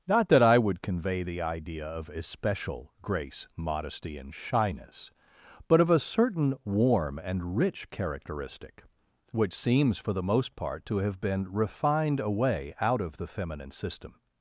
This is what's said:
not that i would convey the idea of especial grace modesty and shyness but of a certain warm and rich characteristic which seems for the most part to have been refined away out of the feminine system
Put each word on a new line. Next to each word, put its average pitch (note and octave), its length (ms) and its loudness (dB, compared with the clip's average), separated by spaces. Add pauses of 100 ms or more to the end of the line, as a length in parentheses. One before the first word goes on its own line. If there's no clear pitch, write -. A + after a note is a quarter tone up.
not G#3+ 220 2
that C#3 120 10
i A#2 160 10
would G#2 240 2
convey F2+ 420 0
the F2 180 -4
idea D#2+ 440 -4
of D#2+ 240 -6
especial D#2 840 -4 (120)
grace D#2+ 440 -4 (100)
modesty D#2 600 -6
and C#2 160 -12
shyness - 800 -4 (560)
but E3 140 6
of E3+ 100 4
a E3 80 6
certain E3 560 0 (100)
warm G2 540 2
and F#2 380 -4
rich F3 340 -2
characteristic D2 920 -8 (480)
which A2 220 0
seems B2 460 2
for - 140 -4
the F#2 100 -2
most G#2+ 320 0
part D2 300 -8
to G#2 140 -2
have G2 200 -2
been F#2+ 320 -2
refined D3 680 0
away G#2 600 -2
out A#2 220 0
of E2 160 -6
the E2+ 100 -8
feminine D2+ 440 -8
system - 500 -10 (200)